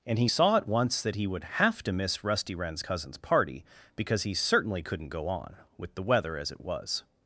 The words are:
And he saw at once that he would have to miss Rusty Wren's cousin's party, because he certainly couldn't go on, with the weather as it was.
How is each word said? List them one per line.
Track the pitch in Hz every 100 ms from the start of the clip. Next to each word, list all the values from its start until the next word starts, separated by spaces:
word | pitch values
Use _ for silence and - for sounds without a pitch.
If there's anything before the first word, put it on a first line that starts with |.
And | - 110
he | 120
saw | - 185 220
at | -
once | 110 123 -
that | 110 101
he | 98
would | 92
have | - - 214 -
to | -
miss | 92 95 -
Rusty | 104 104 -
Wren's | 87 85 80
cousin's | - 90 78 69
party, | - 160 85 65 - - -
because | - 107 107
he | 104
certainly | 90 - 233 107 92
couldn't | 78 87 78
go | 82 78
on, | 90 - - - -
with | 87
the | -
weather | 95 120 82 76
as | 73
it | -
was. | 92 82 - - _ _